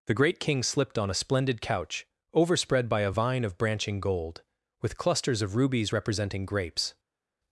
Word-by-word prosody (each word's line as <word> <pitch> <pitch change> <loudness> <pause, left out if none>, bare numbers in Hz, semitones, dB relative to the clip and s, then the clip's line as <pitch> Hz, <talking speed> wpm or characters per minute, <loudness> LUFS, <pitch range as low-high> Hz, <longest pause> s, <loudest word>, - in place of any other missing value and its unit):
The - - +2
Great 150 +7 +4
King 145 -6 0
slipped 140 +3 +1
on 100 -4 0
a - - -3
splendid 130 +4 +1
couch, - - -3 0.3
overspread 160 -7 +3
by 110 -3 +2
a 100 -1 +1
vine 120 +5 0
of 95 -5 -4
branching 105 -2 -1
gold, 90 -4 -3 0.4
with - - -4
clusters 145 -9 +1
of 105 0 -3
rubies 125 -5 +2
representing 105 -3 -2
grapes. 95 -5 -1
110 Hz, 170 wpm, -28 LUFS, 100-130 Hz, 0.4 s, Great